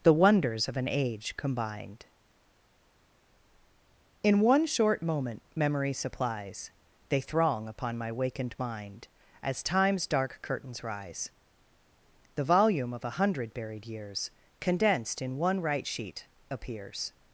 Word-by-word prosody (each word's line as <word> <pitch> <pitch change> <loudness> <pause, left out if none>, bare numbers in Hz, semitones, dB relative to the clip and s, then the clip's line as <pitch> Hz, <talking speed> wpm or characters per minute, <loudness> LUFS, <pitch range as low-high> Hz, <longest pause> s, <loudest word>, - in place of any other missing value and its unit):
The 165 - +10
wonders 155 - +6
of - - -5
an 130 0 -1
age 120 -6 -1
combined 110 -6 -5 2.2
In 205 -1 +7
one 260 +9 +7
short 220 - +3
moment 140 -9 -2
memory 145 -3 +1
supplies; 110 -7 -4 0.4
They 140 - +3
throng 140 -7 +1
upon 115 +2 -5
my 115 -1 -4
wakened 130 +1 -3
mind, 110 -3 -7 0.3
As 135 -1 -2
time's 190 0 +3
dark 130 -1 0
curtains 125 -4 -6
rise. 100 -7 -6 1.1
The 145 - 0
volume 170 - +5
of 120 - -10
a 120 0 -5
hundred 175 - +1
buried 110 -2 -8
years, 105 -3 -5 0.3
Condensed 180 - +2
in 130 0 -4
one 185 +5 +2
right 145 -5 -1
sheet, - - -6 0.2
appears. - - -6
130 Hz, 125 wpm, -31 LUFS, 115-170 Hz, 2.2 s, The